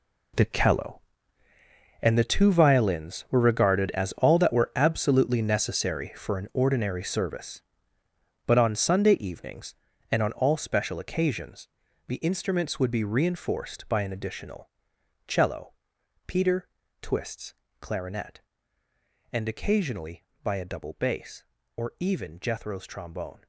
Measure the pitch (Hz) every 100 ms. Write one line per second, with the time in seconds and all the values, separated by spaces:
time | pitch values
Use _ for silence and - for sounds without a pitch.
0 | _ _ _ - 110 - 110 - - -
1 | _ _ _ _ _ _ _ _ _ _
2 | 117 113 117 - 202 170 151 131 104 82
3 | 80 - - 127 120 117 101 95 98 -
4 | 95 - 135 170 175 120 - - 156 160
5 | - 131 131 120 107 107 - - 95 76
6 | 71 - - - - - 135 131 104 90
7 | 98 113 87 - - - _ _ _ _
8 | _ _ _ _ - 123 113 107 - 190
9 | 208 208 95 85 - 50 - _ _ _
10 | _ 113 107 - 131 156 - 104 - 85
11 | - - 165 113 69 - - _ _ _
12 | - - 165 185 - 180 165 - 127 113
13 | 104 117 170 180 - 85 - - - 107
14 | 98 95 98 - 82 - - _ _ _
15 | _ _ - - 110 58 - _ _ _
16 | _ _ - 180 185 180 _ _ _ _
17 | - 127 - - - _ _ _ - 104
18 | 92 101 - - _ _ _ _ _ _
19 | _ _ _ 117 110 - - 214 156 104
20 | 80 85 _ _ 110 98 90 85 76 -
21 | 127 101 - - _ _ _ - 120 _
22 | 180 170 87 85 - 113 107 95 - -
23 | 85 85 80 -